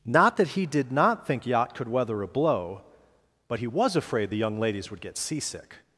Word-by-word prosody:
Not 230 - +6
that 205 -4 +4
he 195 -1 -1
did 140 -5 -1
not 205 - +3
think 135 -4 -2
yacht 120 0 +1
could 135 - -6
weather 115 -3 -1
a 100 - -5
blow, - - 0 0.7
but 120 -1 -4
he 120 +1 -5
was 185 - +1
afraid 105 -8 -1
the 105 - -4
young 110 0 -1
ladies 110 -3 -2
would - - -13
get - - -13
seasick. - - -5
125 Hz, 210 wpm, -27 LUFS, 110-155 Hz, 0.7 s, Not